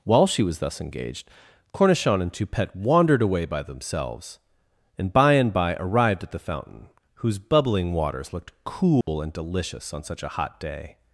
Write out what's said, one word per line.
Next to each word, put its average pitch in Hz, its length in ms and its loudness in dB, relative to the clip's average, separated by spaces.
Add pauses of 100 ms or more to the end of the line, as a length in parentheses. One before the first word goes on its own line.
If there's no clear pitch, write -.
While 123 240 6
she - 140 0
was 87 180 0
thus 71 220 -6
engaged, 64 480 -10 (440)
Cornichon 156 480 4
and 90 120 -2
Toupette - 420 -4
wandered 139 480 4
away 92 240 0
by 76 160 -4
themselves, 65 760 -8 (580)
and 92 140 -4
by 143 220 6
and 127 180 4
by 87 240 0
arrived 101 480 0
at - 80 -14
the - 80 -8
fountain, 57 480 -10 (280)
whose 107 220 -2
bubbling 104 540 2
waters 71 400 -4
looked 87 200 -10 (120)
cool 123 580 0
and 78 100 -6
delicious 85 600 -6
on 76 120 -10
such - 180 -10
a 71 80 -8
hot - 300 -6
day. 73 360 -10 (180)